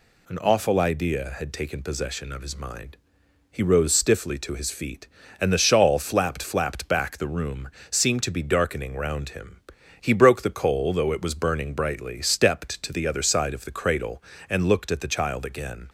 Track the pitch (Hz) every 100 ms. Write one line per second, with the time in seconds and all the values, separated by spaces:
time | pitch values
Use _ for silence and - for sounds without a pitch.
0 | _ _ _ 90 104 110 110 95 87 80
1 | 85 71 67 67 76 - 76 73 67 69
2 | 67 - 67 67 67 67 65 58 58 -
3 | _ _ _ _ _ - 90 87 78 -
4 | - 110 - 71 - 65 67 - 71 60
5 | - _ - - 95 90 - 113 90 71
6 | - 104 90 - - 95 76 - - 82
7 | 71 - 76 82 76 67 67 - - -
8 | 127 120 104 87 73 87 87 - 67 67
9 | 73 76 69 - - - - - - -
10 | - 107 127 123 - - 85 69 71 90
11 | 78 78 85 76 82 80 69 71 76 71
12 | 62 62 - - 110 - - - - 87
13 | 80 69 - - 73 67 - - 87 78
14 | 57 58 - - - 95 90 101 - 80
15 | - - 76 64 67 71 67 60 62